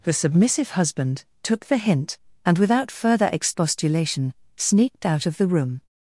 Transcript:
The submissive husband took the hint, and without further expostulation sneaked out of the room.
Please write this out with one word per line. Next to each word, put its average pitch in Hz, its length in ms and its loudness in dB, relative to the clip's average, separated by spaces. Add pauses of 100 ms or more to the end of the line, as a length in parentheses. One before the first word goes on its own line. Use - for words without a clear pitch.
The 165 100 0
submissive 180 580 2
husband 139 540 -2 (180)
took - 240 -4
the 269 100 2
hint, 185 400 -2 (260)
and 175 140 4
without 226 320 2
further 226 440 0
expostulation 156 1000 -2 (220)
sneaked - 500 0
out 156 200 0
of 160 100 -2
the 196 120 0
room. 135 340 0 (220)